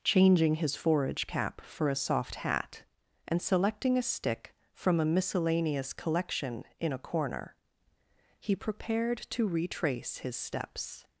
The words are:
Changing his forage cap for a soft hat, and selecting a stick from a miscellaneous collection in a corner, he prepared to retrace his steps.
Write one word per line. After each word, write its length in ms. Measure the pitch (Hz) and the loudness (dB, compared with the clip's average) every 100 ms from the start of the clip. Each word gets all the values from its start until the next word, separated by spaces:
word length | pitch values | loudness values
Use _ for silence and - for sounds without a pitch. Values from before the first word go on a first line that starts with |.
Changing 520 | - 185 190 180 160 | 4 6 8 8 6
his 200 | 156 156 | 4 0
forage 520 | - 165 156 135 143 - | 0 2 2 2 -4 -4
cap 340 | 139 110 - | -2 -2 -6
for 260 | - - 151 | -18 -2 0
a 60 | |
soft 400 | 135 - 135 127 | 0 0 -2 -2
hat, 480 | - 147 - - - - _ _ _ - | -6 -2 -2 -4 -14 -20 _ _ _ -2
and 140 | 175 | -2
selecting 560 | - 180 196 - 254 254 | 2 2 2 0 0 0
a 40 | |
stick 540 | - - 127 113 - _ _ | -2 -4 -2 -4 -8 _ _
from 260 | _ - 170 | _ 2 2
a 60 | |
miscellaneous 880 | 156 170 180 185 165 165 160 143 135 | 4 2 2 0 0 0 0 -2 -4
collection 720 | - 170 160 180 - 131 117 - _ | -6 -2 -2 -2 -6 -4 -6 -10 _
in 120 | 160 | -4
a 60 | 131 | -4
corner, 580 | - 165 139 65 - _ _ _ _ _ _ _ _ _ | -4 -2 -2 -4 -8 _ _ _ _ _ _ _ _ _
he 160 | - | -2
prepared 640 | 190 - 208 - 226 233 240 - | -2 -2 -6 -4 -2 0 -2 -4
to 180 | - 214 | -2 0
retrace 680 | 165 175 - 156 123 - - | 0 -2 -2 -2 -2 -6 -6
his 180 | 127 | -6
steps. 720 | 120 - 131 - - - - - _ | -6 -6 -6 -6 -10 -12 -14 -20 _